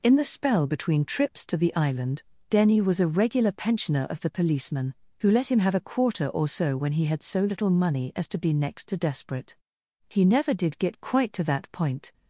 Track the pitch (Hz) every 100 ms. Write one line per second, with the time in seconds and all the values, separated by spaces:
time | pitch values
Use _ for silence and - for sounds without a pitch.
0 | 240 277 294 - 285 202 143 151 - 151
1 | 147 - 277 - - 160 170 170 147 131
2 | 127 139 _ - _ 208 214 214 190 180
3 | 170 165 226 262 220 - 220 233 - 143
4 | 131 165 160 - 170 143 - 139 131 -
5 | - _ 202 226 262 240 190 180 - -
6 | 254 - 143 - 151 - 160 135 147 151
7 | 156 156 - 185 202 196 202 180 180 139
8 | 127 - 170 170 165 147 147 - - 190
9 | 160 139 - 127 - - _ _ _ _
10 | _ 202 185 247 302 196 170 - 175 -
11 | - 254 247 - 156 139 - - 156 131
12 | - _